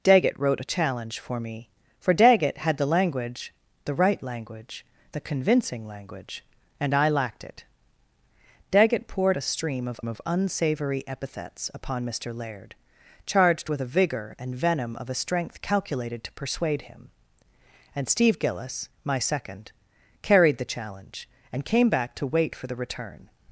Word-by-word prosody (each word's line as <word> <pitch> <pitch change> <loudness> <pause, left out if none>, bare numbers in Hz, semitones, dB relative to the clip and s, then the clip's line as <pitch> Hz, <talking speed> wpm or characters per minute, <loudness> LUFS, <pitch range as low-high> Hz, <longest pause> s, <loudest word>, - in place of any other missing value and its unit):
Daggett 190 -5 +7
wrote 140 0 +2
a 130 - -8
challenge 125 -9 -2
for 125 -1 -6
me, 115 0 -9 0.3
for 185 - +3
Daggett 215 - +6
had 155 -2 0
the 140 -1 0
language 140 -8 -1 0.3
the 145 - -2
right 185 +6 +3
language 115 -2 -10 0.3
the 150 - -5
convincing 140 - 0
language 100 -2 -12 0.4
and 140 -1 0
I 145 +2 +5
lacked 135 -7 -1
it. - - -16 1.1
Daggett 220 +4 +5
poured 190 -1 +1
a - - -4
stream 130 -2 -2
of 120 -2 -7
of 115 -2 -7
unsavory 155 -6 -1
epithets 135 0 -8
upon 125 -2 -6
Mister 120 0 -5
Laird, 110 -4 -11 0.5
charged 175 -5 +4
with 150 -2 -2
a 125 -1 -6
vigor 160 - +1
and 125 +1 -7
venom 125 -5 -1
of 125 0 -10
a 130 - -4
strength 175 +6 -3
calculated 125 - -3
to - - -8
persuade 145 +1 -2
him; - - -20 0.8
and 140 -3 -4
Steve 235 -1 +5
Gillis, 125 0 -4 0.2
my 140 -2 0
second, 115 -6 -3 0.5
carried 175 -7 +7
the 125 - -4
challenge 105 -5 -9 0.2
and 135 +3 -4
came 235 +1 +5
back 125 - 0
to 140 - -4
wait 160 +4 0
for 130 - -9
the 125 - -6
return. 125 0 -9
135 Hz, 155 wpm, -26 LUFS, 120-170 Hz, 1.1 s, Daggett